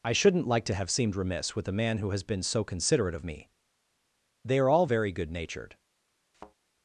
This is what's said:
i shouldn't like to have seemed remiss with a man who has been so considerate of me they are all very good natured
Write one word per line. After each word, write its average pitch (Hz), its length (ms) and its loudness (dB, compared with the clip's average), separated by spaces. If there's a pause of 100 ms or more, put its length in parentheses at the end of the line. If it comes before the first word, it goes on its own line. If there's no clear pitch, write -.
i 120 100 0
shouldn't 180 340 4
like 117 180 2
to 107 100 0
have 92 140 -4
seemed 107 280 0
remiss 92 400 -2
with 101 100 -4
a 95 60 -2
man 110 240 0
who 101 140 -2
has 98 120 -2
been 98 180 -4
so 107 220 -2
considerate 95 520 0
of 71 100 -10
me 76 260 -10 (960)
they 131 140 2
are 131 100 4
all 165 160 6
very 113 280 2
good 85 200 -4
natured 82 460 -8 (1080)